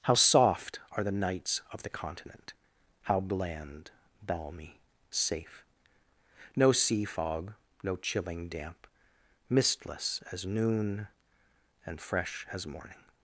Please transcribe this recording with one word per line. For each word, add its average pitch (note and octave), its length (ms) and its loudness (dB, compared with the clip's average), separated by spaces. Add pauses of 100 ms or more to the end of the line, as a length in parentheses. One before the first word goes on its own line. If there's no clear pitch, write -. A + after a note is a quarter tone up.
How B2+ 100 8
soft - 640 6 (140)
are G#2 100 0
the G2 80 0
nights F#2+ 500 -2 (100)
of - 120 -12
the - 60 -8
Continent! - 640 -10 (500)
How G2 160 2
bland, E2 760 -4 (300)
balmy, D#2+ 580 -8 (300)
safe! - 560 -4 (880)
No C3 160 8
sea A2 320 4
fog; E2 500 -2 (300)
no F#2+ 140 -2
chilling F2 500 -4
damp: D#2+ 400 -10 (640)
mistless - 800 0
as F2+ 140 -8
noon, G#2+ 640 0 (760)
and E2 140 -8
fresh - 540 -4
as F2+ 120 -6
morning. - 380 -12 (200)